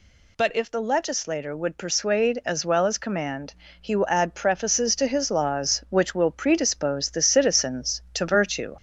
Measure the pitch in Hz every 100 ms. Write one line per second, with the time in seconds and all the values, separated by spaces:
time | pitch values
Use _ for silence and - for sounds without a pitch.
0 | _ _ _ - 226 226 226 233 220 285
1 | 330 269 - 156 143 151 170 165 180 -
2 | 208 208 233 240 - 170 170 170 190 220
3 | 226 185 143 135 143 - - - - 202
4 | 196 175 175 - 196 185 220 - 240 -
5 | 269 277 277 175 143 139 139 - - 190
6 | 180 180 165 - 285 330 247 - 147 139
7 | - 165 - 269 269 - 131 127 123 -
8 | - - 170 196 202 - 107 -